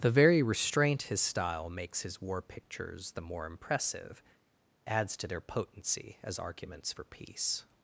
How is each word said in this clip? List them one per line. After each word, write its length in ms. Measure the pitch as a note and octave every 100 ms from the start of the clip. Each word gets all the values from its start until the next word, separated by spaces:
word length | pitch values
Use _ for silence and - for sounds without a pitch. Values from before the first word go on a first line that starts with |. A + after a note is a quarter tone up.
The 80 | B2
very 320 | B2 D#3 E3+
restraint 640 | A#2 G#2 - D3+ D3 C#3
his 180 | - A2
style 480 | - - F2 E2 E2+
makes 320 | F2 F2+ -
his 180 | F#2 -
war 220 | F#2+ F#2
pictures 680 | - - _ - F2 F2 F2
the 100 | -
more 240 | E2+ E2+
impressive 800 | D#2+ E2+ - D3+ - F2+ F2 - _ _ _ _ _ _ -
adds 280 | A2 G2+ -
to 100 | E2+
their 140 | F2
potency 760 | - - - - - - - -
as 160 | - F#2+
arguments 520 | F2 - F2+ D#2 -
for 140 | -
peace. 640 | - - - - - - - _